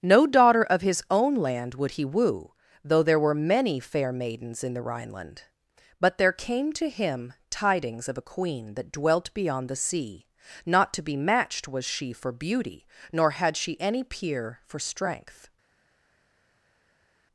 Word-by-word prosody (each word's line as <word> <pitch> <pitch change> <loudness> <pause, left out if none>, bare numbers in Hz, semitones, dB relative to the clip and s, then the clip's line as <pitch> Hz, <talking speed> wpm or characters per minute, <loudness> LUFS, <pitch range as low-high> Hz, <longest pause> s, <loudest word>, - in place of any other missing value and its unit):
No 200 +11 +9
daughter 245 -6 +8
of 185 -3 +2
his 190 -3 +1
own 255 +9 +4
land 125 - -2
would 140 0 -3
he 150 - -4
woo, 220 - 0 0.3
though 160 +1 +4
there 160 -1 +5
were 150 0 +3
many 190 - +2
fair 135 +1 -3
maidens 120 -1 -7
in 130 -1 -4
the 125 - -6
Rhineland. 95 -10 -10 0.6
But 185 0 +3
there 185 -1 +5
came 255 - -3
to 320 0 -2
him 130 - -4 0.2
tidings 145 - -1
of 135 - -6
a - - -10
Queen 140 - -6
that 130 - -10
dwelt 160 +3 +1
beyond 145 -11 -3
the 135 - -5
sea; 135 - -3 0.4
not 185 +3 +4
to - - -4
be 150 -2 -5
matched 205 - +1
was 130 -2 -6
she 130 -3 -4
for 130 +2 -7
beauty, 195 - -5 0.3
nor 160 -1 +4
had 160 +1 0
she 165 +1 -3
any 210 +8 -1
peer 130 - -7
for - - -11
strength. - - -6
160 Hz, 165 wpm, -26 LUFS, 130-195 Hz, 0.6 s, No